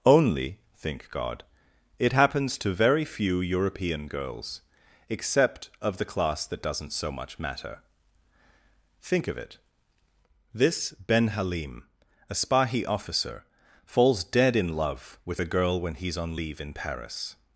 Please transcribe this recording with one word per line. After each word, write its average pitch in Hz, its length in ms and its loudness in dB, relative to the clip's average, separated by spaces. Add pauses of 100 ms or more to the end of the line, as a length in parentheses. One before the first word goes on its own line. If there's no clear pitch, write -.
Only, 104 520 6 (180)
think 73 360 -8
God, 60 320 -6 (560)
it 123 140 2
happens 139 460 2
to 98 140 -2
very 127 320 4
few 92 360 0
European 90 680 -2
girls, 65 540 -8 (480)
except - 600 0 (120)
of 101 160 -2
the 104 80 -2
class 78 420 -2
that - 160 -8
doesn't 76 300 -6
so - 180 -4
much 65 260 -12
matter. - 460 -8 (1160)
Think - 260 0
of 69 100 -6
it. - 200 -14 (960)
This 139 400 2
Ben 113 360 2
Halim, 87 540 -4 (460)
a - 40 -6
Spahi 127 540 2
officer, - 580 -4 (400)
falls 123 380 4
dead 123 320 4
in 87 200 2
love 76 500 -4
with 90 160 -4
a 92 60 0
girl 90 360 0
when 82 140 -4
he's 87 220 -6
on 82 200 -4
leave 78 260 -6
in 73 120 -10
Paris. - 640 -10 (200)